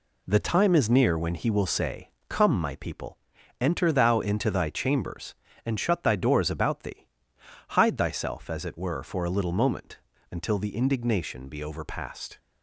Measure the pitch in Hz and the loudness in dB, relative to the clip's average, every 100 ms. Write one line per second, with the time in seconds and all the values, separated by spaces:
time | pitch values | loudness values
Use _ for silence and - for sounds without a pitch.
0 | _ _ - 98 - 175 202 170 110 123 | _ _ 0 2 4 4 6 4 6 6
1 | 110 82 85 87 120 104 95 - 73 - | 6 2 0 0 0 2 0 0 -2 -4
2 | - _ _ - 214 104 76 67 - - | -14 _ _ 2 2 2 -2 -4 -8 -8
3 | 62 - _ _ _ _ 131 175 170 139 | -12 -14 _ _ _ _ -2 2 2 4
4 | 117 113 104 104 110 92 80 - 127 139 | 4 2 0 0 0 0 -2 -2 -2 -2
5 | 87 - - - _ - - 110 - 170 | -2 -10 -16 -18 _ -10 -6 -4 -2 0
6 | 123 104 120 131 90 80 120 - - - | 0 0 2 2 2 0 -2 -2 -10 -12
7 | _ _ _ _ - - - - 226 135 | _ _ _ _ -20 -20 -2 2 2 2
8 | 85 - 67 62 - 80 82 - 92 73 | -2 -2 -6 -6 -6 -6 -6 -4 -4 -4
9 | - 95 87 95 90 90 131 92 _ - | -4 -4 0 0 0 2 0 0 _ -20
10 | _ _ _ 87 - 101 101 - 131 131 | _ _ _ -8 -2 -2 -2 -2 0 0
11 | 120 104 80 64 67 73 76 78 78 - | 0 -2 -2 -10 -10 -8 -8 -8 -8 -8
12 | 69 - - - _ _ | -10 -12 -16 -16 _ _